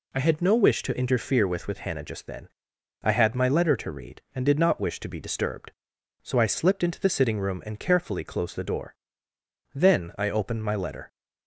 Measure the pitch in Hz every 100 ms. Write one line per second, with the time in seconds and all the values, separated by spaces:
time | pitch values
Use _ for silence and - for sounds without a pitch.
0 | _ 135 143 156 175 226 190 - - 131
1 | 127 127 - 131 95 87 - 98 95 78
2 | 76 - - 62 - _ _ _ _ _
3 | 101 107 110 120 127 151 175 127 - 69
4 | 62 - _ 131 131 143 165 - 95 -
5 | 92 85 - - 92 60 - _ _ _
6 | _ _ - 123 110 - 170 196 175 -
7 | 190 - 123 107 98 92 110 107 - 180
8 | - 87 - 101 87 - 92 87 - _
9 | _ _ _ _ _ _ _ 139 185 131
10 | 85 - 101 104 - 113 107 107 85 67
11 | - _ _ _